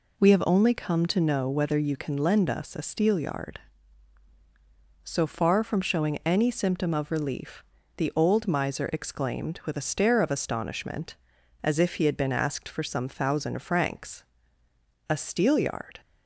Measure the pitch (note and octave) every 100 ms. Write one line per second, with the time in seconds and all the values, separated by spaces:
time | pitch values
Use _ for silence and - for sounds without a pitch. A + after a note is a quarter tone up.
0 | _ _ G3+ G3 - F#3 A3+ A#3+ - E3
1 | E3+ G3 D#3 C#3+ C3 C#3 D3 D3+ D3 C#3
2 | - C#3+ D3+ G#3+ D#3+ A#2 - - - -
3 | G#3+ F#3+ C#3 - - - - _ _ -
4 | - _ _ _ _ _ _ _ _ _
5 | - - D#3+ - E3+ G3 A3 G3 - E3+
6 | D3+ D3 D#3+ F#3 A#3+ - F#3+ F#3 F3 D3+
7 | D3+ D#3+ C#3+ B2 - - _ _ _ -
8 | D#3+ - E3 G#3+ G#3 D3 C#3 C#3 C#3+ D#3
9 | - - C3 B2 D3+ E3+ - C#3+ - -
10 | G#3 A#3+ D#3+ C#3 - A2+ F#2 - - -
11 | E3 - _ _ _ _ D3+ D3+ F3 -
12 | D3+ C3+ C3+ B2+ C#3+ - - - D#3 C#3
13 | C3 - C3+ D3 B2+ A#2+ - F3 D#3+ -
14 | - - _ _ _ _ _ _ _ _
15 | - D3+ - - G#3 D4 D3 - - -
16 | _ _